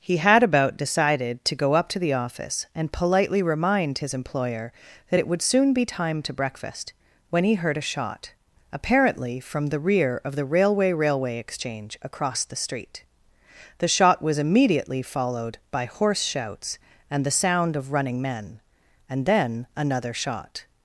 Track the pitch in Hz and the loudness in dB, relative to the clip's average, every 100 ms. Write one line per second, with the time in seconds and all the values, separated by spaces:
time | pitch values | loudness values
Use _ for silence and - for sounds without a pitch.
0 | - 175 190 226 226 147 135 - 143 - | -2 2 6 6 6 4 2 0 -2 2
1 | 147 147 120 120 - 139 139 156 175 202 | 2 2 -2 -4 -4 0 2 2 0 -2
2 | 170 131 120 - - - - - 160 - | 0 0 -2 -8 -8 -8 -8 -6 -4 -2
3 | 175 190 202 202 175 156 175 202 156 131 | 2 4 4 2 0 0 2 2 0 -4
4 | 139 131 127 139 123 113 117 _ - - | -6 -6 -6 -4 -2 -4 -8 _ -20 -20
5 | _ 180 - 170 - 254 277 254 240 - | _ 0 0 -2 2 4 4 2 -2 -2
6 | 165 156 147 135 135 - - - - _ | -4 -4 -6 -6 -6 -6 -14 -12 -16 _
7 | _ _ _ 170 196 214 170 151 - - | _ _ _ 0 2 2 0 -2 -4 -6
8 | 110 - - _ _ _ _ - - 262 | -6 -8 -16 _ _ _ _ -10 0 4
9 | 254 - 123 127 - 151 147 147 165 202 | 4 2 -6 -8 -6 -4 -2 -2 2 2
10 | 135 120 - 139 135 165 202 202 190 165 | 2 -2 -6 -6 0 2 4 4 2 2
11 | 151 139 127 117 - - 127 110 107 - | 2 2 -2 -4 -8 -10 -10 -10 -12 -14
12 | 131 - 139 120 - 175 - 123 - - | -14 -6 -4 -4 -6 -8 -8 -8 -10 -20
13 | _ _ _ _ _ - - _ 170 - | _ _ _ _ _ -20 -20 _ 0 6
14 | 185 170 151 147 151 214 269 147 - 131 | 6 6 2 0 4 6 6 4 0 -6
15 | 127 139 123 123 117 - _ 131 123 - | -4 -4 -2 -4 -6 -10 _ -6 -6 0
16 | 208 196 - 139 110 - - - _ _ | 2 2 -2 -4 -6 -10 -10 -12 _ _
17 | _ 143 139 - 190 180 170 151 135 143 | _ -2 0 0 2 2 0 -2 -2 -2
18 | 135 123 135 117 98 110 _ _ _ _ | -2 -4 -4 -6 -10 -18 _ _ _ _
19 | _ 135 131 214 127 117 123 - 147 131 | _ -2 2 2 2 -4 -8 -4 -2 -2
20 | 120 117 - 113 - - - _ | -4 -6 -6 -6 -10 -18 -20 _